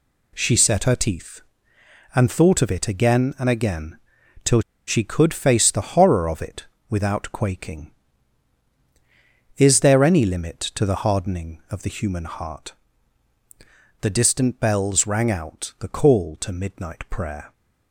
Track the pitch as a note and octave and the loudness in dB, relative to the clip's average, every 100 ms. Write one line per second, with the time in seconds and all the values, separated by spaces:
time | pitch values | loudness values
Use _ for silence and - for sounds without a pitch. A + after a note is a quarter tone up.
0 | _ _ _ - - A#2+ - G2+ - B2 | _ _ _ -6 0 2 4 2 0 0
1 | - E2+ - - _ _ _ _ _ - | -2 -4 -12 -20 _ _ _ _ _ -20
2 | _ C3 B2 - E3+ F#3 A2+ F2+ - F#2 | _ 2 2 4 4 4 0 -2 -4 0
3 | A#2+ B2 B2+ B2 B2+ A#2 A2+ E2 D#2 - | 2 2 0 -2 -2 0 -2 -4 -10 -16
4 | _ _ _ - - A#2 - _ - - | _ _ _ -10 0 0 0 _ -4 -4
5 | G#2 - D#3+ - C#3+ A#2 - A2 - - | -2 2 2 2 2 4 2 0 -2 4
6 | F#3+ A2 E2 - - - - _ _ G#2 | 4 4 -2 -6 -10 -14 -20 _ _ -2
7 | G2+ G2+ - - G#2 F#2 - D#2 D2+ _ | -2 -4 -6 -4 -4 -4 -10 -14 -16 _
8 | _ _ _ _ _ _ _ _ _ _ | _ _ _ _ _ _ _ _ _ _
9 | _ _ _ _ _ - C#3 C3+ C#3+ C3+ | _ _ _ _ _ 2 4 6 4 6
10 | C#3+ F#3 G#2 F2+ E2+ - - - G2 F#2 | 6 4 2 -2 -8 -10 -12 -4 -2 0
11 | A2 G2 F2+ F2+ E2 D#2 _ G2 G2+ - | 0 0 -2 -8 -10 -16 _ -8 -8 -6
12 | G#2 F2+ E2 - E2 D2 - _ _ _ | -6 -6 -10 -12 -12 -12 -18 _ _ _
13 | _ _ _ _ _ _ - _ _ _ | _ _ _ _ _ _ -20 _ _ _
14 | A2 F#2+ A#2+ - B2+ - A2+ G#2 G2 G2 | -4 0 0 0 -2 0 -2 0 0 -2
15 | G#2+ G#2 A#2 F#2+ D#2 _ - _ - - | -2 -2 -2 -4 -8 _ -16 _ -12 2
16 | D3 A2+ E2 D#2 - F2 G2 - E2+ E2 | 4 4 0 -10 -10 -8 -8 -8 -14 -12
17 | - - D#2+ D2+ - _ _ _ _ | -8 -6 -6 -10 -16 _ _ _ _